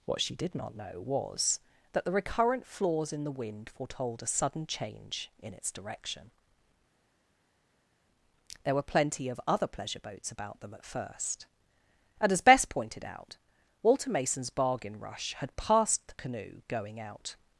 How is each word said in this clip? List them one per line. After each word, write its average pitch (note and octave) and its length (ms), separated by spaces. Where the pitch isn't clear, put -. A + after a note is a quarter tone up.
What - 160
she - 140
did F3 200
not - 200
know F2+ 260
was, G#2+ 580
that - 120
the F3+ 60
recurrent A#3 560
flaws D#3+ 460
in D3 120
the D3 60
wind A2 380
foretold B2 540
a A2+ 40
sudden D#3 400
change G#2+ 720
in G2+ 140
its - 180
direction. - 600
There C#3 100
were C#3+ 80
plenty D3 460
of B2 180
other D#3+ 200
pleasure - 320
boats - 320
about G#2 300
them G#2 120
at - 140
first; - 580
and G3+ 140
as F3+ 80
Bess C4 240
pointed - 400
out, - 320
Walter C4 260
Mason's C3 400
Bargain B2+ 500
Rush G#2 360
had - 220
passed - 500
the - 80
canoe, G#2+ 520
going A2 320
out. G#2 380